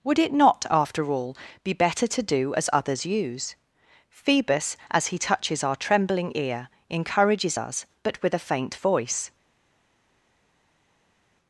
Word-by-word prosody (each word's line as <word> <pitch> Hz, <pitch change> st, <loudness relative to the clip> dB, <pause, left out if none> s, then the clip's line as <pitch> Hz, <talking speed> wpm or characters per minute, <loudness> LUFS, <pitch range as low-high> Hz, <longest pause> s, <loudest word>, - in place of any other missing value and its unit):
Would 295 Hz, +3 st, +1 dB
it 325 Hz, -2 st, +3 dB
not 285 Hz, -1 st, +6 dB
after 150 Hz, -1 st, +1 dB
all 130 Hz, -1 st, -4 dB, 0.3 s
be 190 Hz, -, -2 dB
better 175 Hz, +7 st, +2 dB
to 255 Hz, +3 st, -2 dB
do 140 Hz, -7 st, 0 dB
as 155 Hz, -, +1 dB
others 140 Hz, -2 st, 0 dB
use? 175 Hz, -, -3 dB, 0.5 s
Phoebus 265 Hz, -, +1 dB
as 170 Hz, -1 st, +2 dB
he 180 Hz, -, -4 dB
touches 155 Hz, -3 st, 0 dB
our 135 Hz, -1 st, 0 dB
trembling 190 Hz, 0 st, +1 dB
ear 125 Hz, -4 st, -4 dB, 0.2 s
encourages 185 Hz, +1 st, +2 dB
us -, -, -5 dB, 0.2 s
but 215 Hz, -, -4 dB
with 180 Hz, -2 st, 0 dB
a 175 Hz, -, +1 dB
faint 135 Hz, -6 st, -4 dB
voice. 185 Hz, -11 st, 0 dB
170 Hz, 135 wpm, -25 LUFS, 140-200 Hz, 0.5 s, not